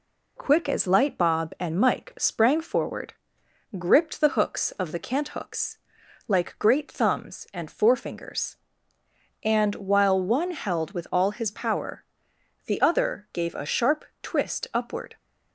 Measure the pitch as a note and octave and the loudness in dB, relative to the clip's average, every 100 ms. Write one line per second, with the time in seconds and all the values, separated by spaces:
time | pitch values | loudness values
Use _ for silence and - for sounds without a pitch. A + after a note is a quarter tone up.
0 | _ _ _ - - D#4 E4 - F#3 F#3+ | _ _ _ -12 2 2 2 -4 2 2
1 | C4 - E3+ D#3+ E3 - F3 E3 B3 - | 2 0 0 0 -2 -4 -2 2 2 0
2 | - - - - A3+ D#4 - E3+ D3+ G#2 | -8 -6 -6 2 2 2 0 -2 0 -4
3 | - _ _ _ _ _ _ F#3 E3+ B3+ | -8 _ _ _ _ _ _ -6 4 4
4 | - - D4 A#3 - - - - F3 E3+ | 4 0 2 2 0 -2 -8 -4 -4 -4
5 | - C4 D4+ - - - - - _ _ | -2 -4 -2 -8 -8 -8 -8 -10 _ _
6 | - - - F#3+ F3 - G#3+ C#4 - - | -20 -20 0 0 0 2 4 4 0 0
7 | G#3+ C#3+ - - - F3 D#3 - A3+ B3 | 0 0 -6 -16 -12 -8 -8 2 4 4
8 | D#3 G#2+ - - - - _ _ _ _ | -2 -10 -10 -8 -8 -10 _ _ _ _
9 | _ _ _ _ G#3+ A3 G#3 G3+ F#3+ G3+ | _ _ _ _ 0 2 2 -2 0 2
10 | G3 F#3+ F#3 B3+ F4+ E4+ G#3 E3+ D#3+ F#3 | 4 2 2 0 0 -4 -2 -2 -2 -6
11 | - F3+ F#3+ G#3 A3 - A#3 F3+ - - | -2 0 0 -2 -8 -4 -2 -2 -4 -10
12 | _ _ _ _ _ _ - G#3 D#4 D#4+ | _ _ _ _ _ _ -4 2 2 2
13 | D#3 G3 _ - E3+ - - - B3 D4+ | 0 -4 _ -4 -4 -4 -6 0 0 0
14 | - _ - D#4 - - - A#3+ A3+ - | -6 _ -4 -2 -2 -6 -4 -6 -4 -8
15 | - - _ _ _ | -8 -16 _ _ _